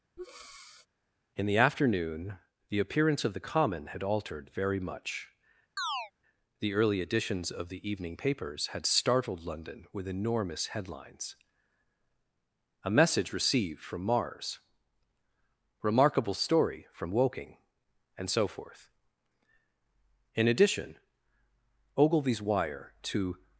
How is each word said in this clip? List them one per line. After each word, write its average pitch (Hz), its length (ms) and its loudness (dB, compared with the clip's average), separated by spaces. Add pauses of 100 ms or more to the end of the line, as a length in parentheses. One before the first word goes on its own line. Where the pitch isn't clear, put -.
(1400)
In 101 120 -2
the 101 100 2
afternoon 95 800 2 (320)
the 101 80 0
appearance 151 460 2
of 107 100 0
the 95 60 -6
common 95 480 0
had 90 160 -8
altered 98 500 -2
very 98 260 0
much. - 500 -8 (1300)
The 104 140 -2
early 101 260 2
editions 92 500 -2
of 87 180 -8
the 92 200 -10
evening 90 280 -6
papers 76 520 -4
had - 180 -6
startled 120 580 2
London 80 480 -8
with 95 140 -6
enormous 98 600 -2
headlines: - 680 -10 (1500)
"A 101 60 -2
MESSAGE 117 420 4
RECEIVED 90 480 0
FROM 92 240 -8
MARS." 104 560 -2 (1200)
"REMARKABLE 113 520 4
STORY 107 580 2
FROM 87 180 -6
WOKING," 110 460 0 (600)
and 95 140 -6
so 107 160 2
forth. - 420 -12 (1500)
In 113 100 4
addition, - 500 2 (1000)
Ogilvy's 135 440 4
wire 87 540 0 (160)
to 92 300 -2 (180)